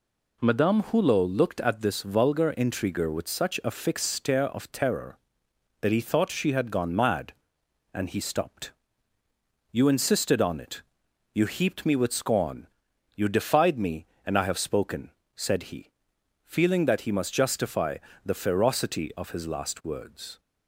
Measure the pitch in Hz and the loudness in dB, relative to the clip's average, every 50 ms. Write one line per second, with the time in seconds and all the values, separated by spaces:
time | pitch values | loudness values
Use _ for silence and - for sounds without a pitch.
0 | _ _ _ _ _ _ _ _ 123 117 117 117 151 180 214 220 196 - - 226 | _ _ _ _ _ _ _ _ 2 2 4 4 4 4 4 2 0 2 0 2
1 | 202 143 110 95 90 90 92 110 165 175 - - - 120 107 107 110 104 - - | 4 6 4 4 4 2 2 2 2 2 0 -2 0 0 0 2 -2 -2 -2 -2
2 | - 101 98 110 120 143 147 151 165 156 - - 123 123 - - - 98 85 87 | -8 0 2 4 4 4 2 2 0 0 0 0 -2 -2 0 -2 -4 -2 0 -2
3 | 82 80 78 80 - - - - 87 - - - - 117 - - - - - - | -2 -2 -2 -4 -6 -6 -4 -4 -2 -2 -4 -4 -4 -6 -6 -2 -4 -4 -4 -2
4 | - - - - _ - 135 131 139 - - - - - - - 143 131 104 69 | -4 -4 -6 -4 _ -2 0 0 -2 -2 -6 -10 -12 -12 -4 -2 0 0 0 -2
5 | 62 - - _ _ _ _ _ _ _ _ _ _ _ _ _ - 104 107 117 | -6 -12 -16 _ _ _ _ _ _ _ _ _ _ _ _ _ 0 2 2 2
6 | 117 - - 147 185 - - - - 156 131 131 123 113 104 95 87 85 85 101 | 0 2 2 2 2 0 -2 -2 -2 0 0 0 -2 -2 -2 -2 -2 0 0 2
7 | 120 123 92 69 64 - - _ _ _ _ _ _ _ _ _ _ _ - - | 2 2 2 -2 -6 -10 -18 _ _ _ _ _ _ _ _ _ _ _ -6 -6
8 | 95 90 - 101 - - - - - - _ _ - - _ _ _ _ _ _ | -6 -4 -4 -6 -6 -2 -2 -4 -4 -4 _ _ -16 -16 _ _ _ _ _ _
9 | _ _ _ _ _ _ _ _ _ _ _ _ _ _ - 113 131 143 139 127 | _ _ _ _ _ _ _ _ _ _ _ _ _ _ 0 4 4 4 4 2
10 | - - 220 - - - 143 110 107 87 82 71 60 - - - _ _ _ _ | 2 2 2 2 4 2 4 4 4 2 0 -4 -8 -12 -16 -16 _ _ _ _
11 | _ _ _ _ _ _ _ 107 107 104 - - 180 185 - - - 160 147 127 | _ _ _ _ _ _ _ 0 0 0 2 0 0 0 0 -2 0 0 2 2
12 | 123 120 - - - - 117 101 87 73 65 62 - _ _ _ _ _ _ _ | 2 0 -2 -4 -2 0 2 2 2 0 -4 -10 -14 _ _ _ _ _ _ _
13 | _ _ _ - 104 101 101 107 - - - 151 165 180 151 123 101 87 80 80 | _ _ _ -2 -2 2 2 0 2 4 4 4 4 4 2 0 -2 -2 -2 -6
14 | - _ _ _ _ 92 98 101 92 95 87 - - - - 104 95 - - 73 | -10 _ _ _ _ 2 2 2 2 2 -2 -2 -2 0 0 0 0 0 -6 -10
15 | 64 - _ _ _ _ _ - - - 101 90 - - - - - _ _ _ | -10 -14 _ _ _ _ _ -10 -2 0 0 0 -2 -8 -14 -14 -16 _ _ _
16 | _ _ _ _ _ _ _ _ _ _ - 160 165 180 185 180 165 131 110 - | _ _ _ _ _ _ _ _ _ _ 0 0 2 2 2 2 4 2 2 0
17 | - 113 101 98 90 - - - 131 127 - - 123 - - 104 82 76 69 - | 0 -2 -2 -2 -2 -2 0 0 0 0 0 -4 -4 -4 -2 -2 -2 -2 -4 -8
18 | - - - - _ - 95 - - 101 90 92 107 127 131 - - - - - | -12 -20 -20 -12 _ -4 -4 -2 0 0 2 4 2 2 2 0 -4 -4 -4 -6
19 | 80 - - - 90 - - 87 80 80 80 71 73 - - - _ 80 73 64 | -6 -8 -8 -10 -10 -8 -8 -8 -6 -6 -6 -6 -6 -8 -10 -10 _ -8 -8 -8
20 | 57 - 82 - - - - _ _ _ _ _ _ | -10 -16 -18 -16 -16 -16 -16 _ _ _ _ _ _